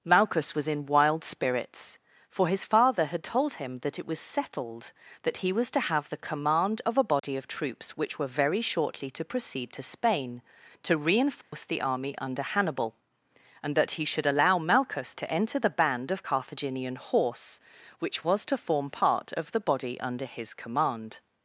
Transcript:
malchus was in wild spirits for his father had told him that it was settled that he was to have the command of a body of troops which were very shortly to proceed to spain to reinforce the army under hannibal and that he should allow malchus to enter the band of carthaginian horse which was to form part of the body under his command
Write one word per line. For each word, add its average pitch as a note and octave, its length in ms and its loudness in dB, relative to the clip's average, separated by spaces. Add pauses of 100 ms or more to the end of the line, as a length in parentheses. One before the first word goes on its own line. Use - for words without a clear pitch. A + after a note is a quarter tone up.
malchus F3 520 6
was D3 120 0
in D3 200 -2
wild D3 360 4
spirits - 760 -4 (280)
for F#3 200 2
his F#3+ 160 0
father A3 420 4
had E3 180 -4
told C#4 340 0
him B2+ 240 -8
that D3 200 -4
it D#3 60 -10
was D#3+ 120 -4
settled A#2 760 -6 (300)
that - 140 -2
he F#3 140 0
was A3+ 180 0
to C#4 120 0
have D3+ 260 0
the - 160 -8
command E3 640 0
of A3+ 120 2
a C4 60 4
body C#3 320 0
of C3+ 100 -6
troops - 520 -6
which - 200 -4
were C#3+ 120 -2
very D3 320 2
shortly D3 500 -2
to D#3 140 -8
proceed C#3 480 -6
to C3+ 100 -10
spain C3 580 -2 (440)
to E3+ 120 4
reinforce F3+ 680 0
the - 180 -4
army C3+ 360 -4
under C3 260 -4
hannibal C#3 500 0 (680)
and D3 140 -4
that - 180 2
he D#3+ 120 -4
should D3+ 220 -2
allow D3 300 4
malchus E3+ 600 0
to - 120 -6
enter A3 300 0
the A3 180 0
band C3+ 360 0
of F#3+ 100 -4
carthaginian C3 760 -4
horse - 680 0 (360)
which - 240 -4
was F#3 220 2
to C4+ 140 -2
form C#3+ 320 -2
part C3 420 2
of - 200 -6
the A3 100 -2
body C3 400 0
under B2 240 -4
his A#2 260 -10
command A#2 680 -2 (240)